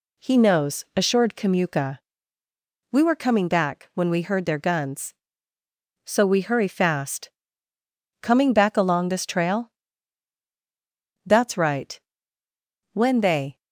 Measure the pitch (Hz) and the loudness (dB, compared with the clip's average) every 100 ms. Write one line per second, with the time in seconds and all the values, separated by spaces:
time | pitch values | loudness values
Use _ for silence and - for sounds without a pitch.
0 | _ _ - 254 220 170 143 - - - | _ _ 0 4 6 4 0 -6 -6 -4
1 | 185 240 233 - 196 180 180 160 135 139 | 0 0 0 -2 -2 0 0 -2 -4 -8
2 | _ _ _ _ _ _ _ _ _ 254 | _ _ _ _ _ _ _ _ _ 0
3 | 330 320 254 226 175 170 147 - - - | 2 0 0 0 2 0 -2 -6 -12 -4
4 | 175 170 170 196 170 151 175 170 139 139 | -2 -2 -2 -4 -2 -4 -2 -2 -4 -8
5 | - _ _ _ _ _ _ _ _ _ | -14 _ _ _ _ _ _ _ _ _
6 | - - 196 196 185 240 196 - 180 147 | -6 0 2 2 0 -2 -2 0 -2 -2
7 | 139 - - _ _ _ _ _ _ _ | -6 -10 -14 _ _ _ _ _ _ _
8 | _ _ - 247 277 214 202 - 185 175 | _ _ 0 2 4 2 2 2 0 0
9 | 180 185 - 185 170 208 233 _ _ _ | -2 -4 -4 -4 -2 -4 -6 _ _ _
10 | _ _ _ _ _ _ _ _ _ _ | _ _ _ _ _ _ _ _ _ _
11 | _ _ 180 214 247 - 160 139 - - | _ _ 2 2 2 -2 -2 -2 -8 -18
12 | _ _ _ _ _ _ _ _ _ 202 | _ _ _ _ _ _ _ _ _ -2
13 | 247 254 202 156 139 - _ | 0 2 0 0 -4 -12 _